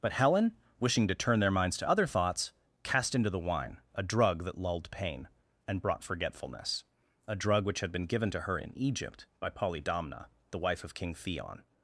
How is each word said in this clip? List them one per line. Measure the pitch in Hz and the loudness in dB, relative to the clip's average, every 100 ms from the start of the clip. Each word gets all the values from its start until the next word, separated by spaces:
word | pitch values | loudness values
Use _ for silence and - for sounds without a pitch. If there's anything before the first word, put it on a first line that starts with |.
But | 113 | -2
Helen, | - 139 185 226 - _ _ | 4 4 6 2 0 _ _
wishing | 123 120 104 | 2 4 4
to | |
turn | 92 - 113 | 2 4 4
their | 98 | 6
minds | 95 92 - | 4 2 0
to | - | 2
other | 190 175 | 2 2
thoughts, | 95 87 87 - _ _ _ | 2 2 0 -8 _ _ _
cast | - 135 - | -2 0 2
into | 131 104 | 2 2
the | 90 | 0
wine | 85 80 58 - _ | -2 -2 -4 -12 _
a | - | -6
drug | 95 110 107 85 | 0 4 4 4
that | 87 - | -4 -4
lulled | 90 87 - | -2 -4 -6
pain | - 92 67 - _ _ _ - | -6 -6 -6 -12 _ _ _ -6
and | 98 | -2
brought | 98 - | 0 -2
forgetfulness | - 87 82 - 69 58 - - - _ _ _ - | -4 -2 -2 -4 -10 -8 -6 -6 -8 _ _ _ -8
a | |
drug | 101 104 104 | -2 4 4
which | 101 95 | 2 -2
had | 92 | -4
been | 87 87 | -2 -2
given | 117 107 | 0 0
to | 87 | -2
her | 98 87 | -2 -4
in | - | -4
Egypt | - 135 120 64 - - _ | -4 -2 -2 -8 -12 -20 _
by | 92 | -8
Polydamna, | - 98 85 76 85 76 - - _ _ | -2 -2 -2 -2 -2 -4 -10 -14 _ _
the | 90 | -2
wife | 90 87 | -2 -2
of | - | -6
King | - 87 | -8 -8
Theon. | 78 - 78 50 50 _ _ | -6 -6 -6 -8 -14 _ _